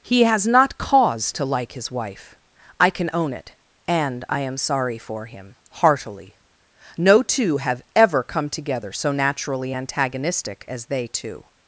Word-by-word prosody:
He 245 -1 +4
has 220 -2 +3
not 255 +3 +5
cause 230 - +3
to 140 - -3
like 125 -3 -4
his 125 -3 -8
wife. 115 -6 -9 0.4
I 180 - +7
can 180 -2 -4
own 165 -5 -1
it, - - -14 0.3
and 145 -7 -1
I - - -2
am 135 -1 -6
sorry 130 -4 -1
for 110 -1 -10
him, 100 -3 -19 0.2
heartily. 135 - 0 0.6
No 195 +6 +7
two 210 - +1
have 125 -2 -3
ever 175 - +6
come 150 +2 -4
together 135 - -6
so 145 +9 -2
naturally 135 -1 -2
antagonistic 130 - -3
as 125 -2 -9
they 130 -3 -4
two. - - -7
135 Hz, 160 wpm, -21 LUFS, 125-170 Hz, 0.6 s, I